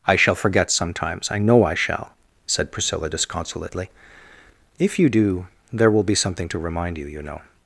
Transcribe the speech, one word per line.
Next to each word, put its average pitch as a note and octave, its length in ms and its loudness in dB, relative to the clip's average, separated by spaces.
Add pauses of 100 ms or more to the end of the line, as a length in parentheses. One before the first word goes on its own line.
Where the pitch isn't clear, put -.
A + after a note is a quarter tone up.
'I G2 80 4
shall F2+ 200 2
forget F#2+ 360 0
sometimes, E2+ 600 -4
I G#2 80 -4
know A2 240 6
I D#2+ 100 0
shall!' - 380 -4 (340)
said - 260 -4
Priscilla - 380 -4
disconsolately. E2 800 -6 (880)
'If F#3+ 200 0
you E3 120 6
do, G2 380 2 (240)
there A2+ 200 4
will G#2+ 120 4
be G2+ 120 2
something F2+ 340 -4
to F2+ 100 -6
remind E2+ 380 -4
you, C#2+ 100 -12
you D2 140 -12
know. D2 200 -12 (240)